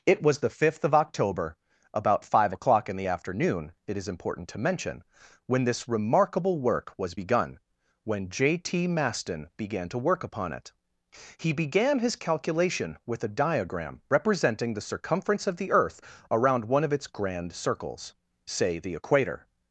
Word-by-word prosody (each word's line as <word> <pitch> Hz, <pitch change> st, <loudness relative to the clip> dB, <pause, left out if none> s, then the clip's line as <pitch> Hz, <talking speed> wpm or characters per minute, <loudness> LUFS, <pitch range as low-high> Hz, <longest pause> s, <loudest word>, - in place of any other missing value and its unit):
It 185 Hz, -1 st, +6 dB
was 150 Hz, -2 st, +5 dB
the -, -, +1 dB
fifth 155 Hz, +1 st, +1 dB
of 160 Hz, -2 st, +4 dB
October, 150 Hz, -, +1 dB, 0.4 s
about -, -, +2 dB
five -, -, +5 dB
o'clock -, -, +3 dB
in 100 Hz, -, -4 dB
the 95 Hz, 0 st, -4 dB
afternoon, 90 Hz, -3 st, -2 dB
it 105 Hz, -, -5 dB
is 100 Hz, -, -6 dB
important 95 Hz, -5 st, -6 dB
to -, -, -12 dB
mention, -, -, -2 dB, 0.4 s
when 130 Hz, +1 st, +2 dB
this 120 Hz, 0 st, -1 dB
remarkable 180 Hz, -, +3 dB
work 125 Hz, -5 st, 0 dB
was 90 Hz, -3 st, -5 dB
begun, 90 Hz, -, 0 dB, 0.4 s
when 100 Hz, -4 st, -3 dB
J 135 Hz, -, +3 dB
T 180 Hz, 0 st, -1 dB
Maston 140 Hz, -, -2 dB
began 95 Hz, -5 st, -5 dB
to 125 Hz, -, -5 dB
work 175 Hz, +9 st, +2 dB
upon -, -, -6 dB
it. -, -, -12 dB, 0.7 s
He 165 Hz, -1 st, 0 dB
began 200 Hz, -, +3 dB
his 240 Hz, -2 st, +1 dB
calculation 165 Hz, -, -1 dB
with 115 Hz, -1 st, -5 dB
a 105 Hz, -3 st, -5 dB
diagram 80 Hz, -12 st, -1 dB
representing 120 Hz, -, +2 dB
the 105 Hz, -, -6 dB
circumference 205 Hz, +5 st, -1 dB
of 195 Hz, -3 st, 0 dB
the 195 Hz, +1 st, -5 dB
earth -, -, +4 dB, 0.3 s
around 120 Hz, -1 st, +4 dB
one 140 Hz, +5 st, +3 dB
of 150 Hz, -, -1 dB
its 145 Hz, -1 st, 0 dB
grand 90 Hz, -4 st, -5 dB
circles, -, -, -5 dB, 0.3 s
say 85 Hz, -, 0 dB
the 80 Hz, -, -7 dB
equator. -, -, +1 dB
125 Hz, 165 wpm, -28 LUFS, -, 0.7 s, It